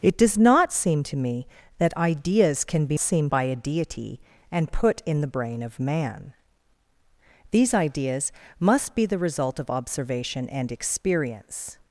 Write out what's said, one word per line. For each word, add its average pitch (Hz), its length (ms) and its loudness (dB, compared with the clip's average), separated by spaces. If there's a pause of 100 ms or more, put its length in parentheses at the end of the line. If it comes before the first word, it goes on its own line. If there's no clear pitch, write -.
It - 160 2
does 220 200 4
not 254 360 6
seem 151 300 0
to - 120 -8
me 123 320 -4 (300)
that 170 180 2
ideas 170 680 2
can 156 220 0
be 147 140 0
seem 151 300 0
by 131 140 2
a 131 120 -2
deity 127 640 -6 (320)
and 165 200 -2
put - 340 2
in 151 160 0
the 147 60 -2
brain 117 360 -6
of 117 160 -10
man. 131 540 -4 (1160)
These 240 220 4
ideas 139 580 -2 (280)
must 226 360 2
be 226 100 2
the 196 120 -2
result 151 420 -2
of 131 120 -8
observation 127 760 -4
and 127 240 -4
experience. - 1040 -4 (140)